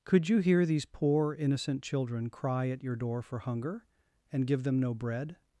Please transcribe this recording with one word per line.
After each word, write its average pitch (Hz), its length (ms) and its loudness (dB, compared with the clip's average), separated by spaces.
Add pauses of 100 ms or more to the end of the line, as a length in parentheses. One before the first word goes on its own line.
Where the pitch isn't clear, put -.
Could 175 260 4
you 220 100 4
hear 180 260 4
these 156 200 0
poor 151 480 2
innocent 139 500 0
children 117 460 -4
cry 127 400 -2
at 131 140 -6
your 127 120 -4
door 117 260 -4
for 120 180 -8
hunger, 127 460 -6 (460)
and 131 160 0
give 131 160 0
them 131 160 2
no 123 160 0
bread?' 120 420 -6 (220)